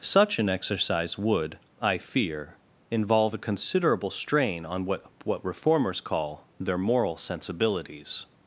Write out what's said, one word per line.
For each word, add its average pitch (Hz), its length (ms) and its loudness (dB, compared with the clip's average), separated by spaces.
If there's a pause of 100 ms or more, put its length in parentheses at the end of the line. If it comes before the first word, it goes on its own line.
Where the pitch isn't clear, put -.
Such - 360 4
an 104 100 4
exercise 92 640 0
would, 95 440 0 (200)
I 101 200 2
fear, 78 580 -4 (320)
involve 110 460 2
a 110 60 -8
considerable 110 720 0
strain 104 520 0
on 92 220 -4
what 95 260 -4 (120)
what 101 200 -2
reformers 110 580 0
call 76 460 -4 (120)
their 92 180 0
moral 101 400 2
sensibilities. 87 1080 -4 (180)